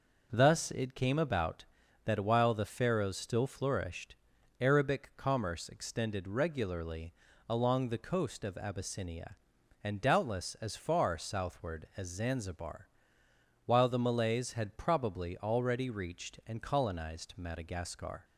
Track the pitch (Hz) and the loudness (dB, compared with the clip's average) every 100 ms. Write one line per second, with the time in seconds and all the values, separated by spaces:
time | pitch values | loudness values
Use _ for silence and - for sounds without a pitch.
0 | _ _ _ 104 139 160 - - 131 - | _ _ _ 6 8 8 0 -4 -6 -2
1 | 127 147 151 92 82 - - _ _ _ | 0 2 2 2 0 -4 -18 _ _ _
2 | - 104 101 117 117 107 101 - 123 110 | -2 0 4 6 6 2 -2 0 2 4
3 | 98 92 - 117 135 - 135 113 90 - | 0 -2 -2 0 0 -2 -2 0 -2 -8
4 | - - _ _ _ _ 127 147 139 139 | -14 -20 _ _ _ _ 4 4 4 -2
5 | - - 139 135 95 82 - - - - | -6 -4 0 2 0 -4 -8 -10 -6 -2
6 | 113 101 90 107 170 139 98 87 82 82 | -2 -2 -4 -2 0 0 -2 -2 -4 -6
7 | 82 _ - - - 117 123 131 127 113 | -8 _ -20 -20 -4 2 4 2 0 -4
8 | - 180 139 - 104 92 104 98 92 - | -2 -2 -2 -4 -8 -6 -6 -6 -8 -8
9 | 90 82 - - _ _ _ _ 104 101 | -8 -8 -12 -16 _ _ _ _ -4 0
10 | 123 180 151 95 - - 110 - - 170 | 4 4 2 -4 -4 -8 -8 -6 0 2
11 | 117 82 - 101 90 - 85 80 - - | 2 0 -4 -4 -4 -6 -8 -8 -10 -10
12 | 92 90 117 131 98 85 82 - - _ | -8 -4 -2 -2 -4 -8 -10 -10 -18 _
13 | _ _ _ _ _ _ - 120 127 123 | _ _ _ _ _ _ 4 6 6 4
14 | 120 120 113 117 127 - 104 - - 160 | 2 4 4 2 0 -4 -4 -2 0 2
15 | 120 87 87 90 104 120 123 123 131 104 | 0 -2 -6 -4 0 0 2 0 -2 -4
16 | 90 87 - - - 113 - 143 120 85 | -6 -8 -14 -14 -8 -8 0 2 2 -2
17 | 78 80 - - 85 80 82 87 87 - | -6 -8 -12 -8 -6 -6 -6 -6 -6 -8
18 | 85 - _ | -8 -10 _